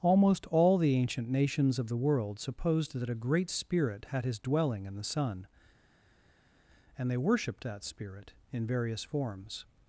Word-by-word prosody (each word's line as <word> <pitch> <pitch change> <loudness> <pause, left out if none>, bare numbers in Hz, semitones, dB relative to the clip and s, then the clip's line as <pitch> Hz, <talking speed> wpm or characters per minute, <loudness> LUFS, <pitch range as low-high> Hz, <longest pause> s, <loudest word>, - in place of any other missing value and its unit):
Almost 190 +1 +6
all 175 +4 +6
the 150 -5 +4
ancient 125 -1 -1
nations 135 0 +2
of 130 -3 -2
the 120 +1 -3
world 120 -8 +1
supposed 155 +5 -1
that 125 -2 -4
a 120 - -2
Great 155 +11 0
Spirit 140 - -1
had 130 -2 -2
his 125 -4 -3
dwelling 130 -6 0
in 100 - -10
the 105 - -9
sun, 105 - -3 1.5
and 125 -1 -2
they 125 - -1
worshipped 215 - 0
that 105 -5 -8
Spirit 100 -2 -11 0.2
in 115 -2 -3
various 115 -3 -2
forms. 110 -8 -6
125 Hz, 165 wpm, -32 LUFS, 110-150 Hz, 1.5 s, Almost